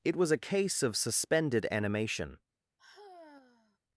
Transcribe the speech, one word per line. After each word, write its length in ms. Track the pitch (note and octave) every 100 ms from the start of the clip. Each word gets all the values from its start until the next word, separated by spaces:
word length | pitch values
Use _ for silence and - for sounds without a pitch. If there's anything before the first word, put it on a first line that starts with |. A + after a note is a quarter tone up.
"It 120 | D#3+
was 160 | E3 E3+
a 60 | D3+
case 440 | - G3 G3 -
of 160 | B2+ G#2
suspended 680 | A#2+ - - D#3+ D#3 A#2 -
animation. 720 | G#2 G#2 G#2+ A2 - D2+ - _ _ _ _ - - G4+ F4 D#4 C#4+ B3+ A#3+ G#3+ G3+ _